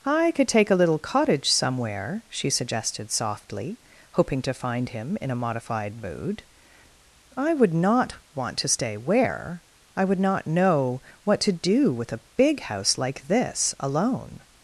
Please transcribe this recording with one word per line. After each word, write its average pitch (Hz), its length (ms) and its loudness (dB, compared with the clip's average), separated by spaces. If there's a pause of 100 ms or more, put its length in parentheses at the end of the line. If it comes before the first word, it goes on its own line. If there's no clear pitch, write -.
"I 320 280 2
could 277 160 4
take 214 240 4
a 196 40 8
little 170 220 6
cottage - 540 0
somewhere," 123 760 -2
she - 220 -4
suggested 113 600 -4
softly, 107 680 -4 (340)
hoping 151 280 2
to 131 120 -2
find 123 360 -4
him 123 320 -6
in 135 80 -4
a 127 60 -2
modified 113 680 -6
mood. 95 420 -6 (920)
"I 302 180 0
would 220 200 4
not 202 400 2 (200)
want 117 260 -6
to 139 100 -6
stay 110 260 -2
where. 160 680 -2 (360)
I 190 80 2
would 185 140 0
not 190 280 0
know 151 540 2 (240)
what 202 160 2
to 208 100 2
do 196 400 2
with 117 220 -4
a 113 80 -8 (160)
big 277 240 4
house - 360 -2
like 135 300 -4
this - 500 0
alone." 156 640 -2 (220)